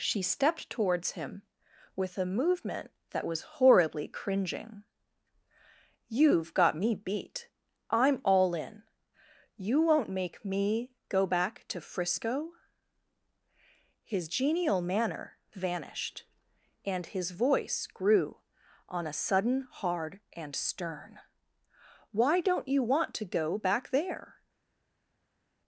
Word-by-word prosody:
She 200 - 0
stepped 290 - +1
towards 180 -6 0
him 170 +3 -8 0.5
with 185 0 -4
a 185 - +1
movement 270 - -1 0.2
that - - -3
was 170 - -5
horribly 175 - +7
cringing. 200 +2 -4 1.2
"You've 225 - +4
got 175 -3 +5
me 215 +8 0
beat. 215 - -6 0.4
I'm 260 +4 +4
all 185 -2 +5
in. 205 +6 -7 0.7
You 230 +11 +2
won't 310 -6 +4
make 190 +1 -5
me 215 +6 -1
go 190 0 +3
back 180 +3 -1
to 175 - -5
'Frisco?" 230 - -2 1.5
His 180 -8 -4
genial 285 - +2
manner 195 +6 -2 0.2
vanished 185 -3 -5 0.6
and 185 -3 -3
his 185 -3 -3
voice 245 +10 +1
grew 415 -1 +2 0.5
on 175 -2 -4
a 150 -1 -3
sudden 235 +8 +2
hard 180 -7 -5
and 150 -4 -9
stern. 180 +5 -4 0.9
"Why 250 - +4
don't 360 -6 0
you 275 -1 +3
want 275 +7 +1
to 215 -5 -5
go 160 +4 0
back 205 +4 0
there?" 305 +7 -3
200 Hz, 110 wpm, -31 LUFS, 180-260 Hz, 1.5 s, horribly